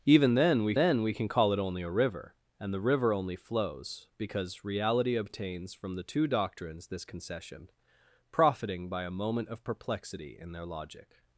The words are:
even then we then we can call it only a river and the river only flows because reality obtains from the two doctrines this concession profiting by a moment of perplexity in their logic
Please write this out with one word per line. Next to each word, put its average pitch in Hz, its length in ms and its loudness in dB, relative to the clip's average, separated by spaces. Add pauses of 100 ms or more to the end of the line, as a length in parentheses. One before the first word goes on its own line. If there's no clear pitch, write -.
even 143 280 8
then 135 300 6
we 107 120 2
then 139 300 4
we 110 120 0
can 110 140 -2
call 104 260 4
it 101 60 0
only 90 240 -2
a 87 80 -6
river 107 440 -2 (240)
and 98 140 -6
the 95 80 -4
river 123 320 2
only 92 220 -2
flows 90 720 -6 (100)
because 95 460 -6
reality 113 520 0
obtains 92 580 -6
from 95 220 -8
the 90 80 -6
two 151 240 -2
doctrines 90 600 -4
this - 180 -10
concession 85 640 -12 (600)
profiting 101 580 2
by 90 140 -4
a 90 80 -6
moment 110 380 -2
of 113 140 -10
perplexity - 760 -8
in 85 140 -12
their 85 120 -8
logic 80 560 -12 (160)